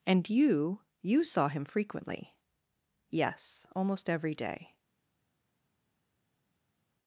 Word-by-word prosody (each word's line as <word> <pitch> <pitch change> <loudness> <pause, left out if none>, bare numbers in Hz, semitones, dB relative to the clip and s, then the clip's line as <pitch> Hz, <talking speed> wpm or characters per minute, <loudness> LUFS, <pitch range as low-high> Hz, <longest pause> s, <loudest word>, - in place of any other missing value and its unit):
"And 185 -1 +4
you 210 - +3 0.2
you 250 - +4
saw 305 - +4
him 145 0 -4
frequently?" 210 +8 -6 0.7
"Yes, - - -3
almost 195 0 -1
every 160 -2 -1
day." - - -8
185 Hz, 85 wpm, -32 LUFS, 160-210 Hz, 0.7 s, And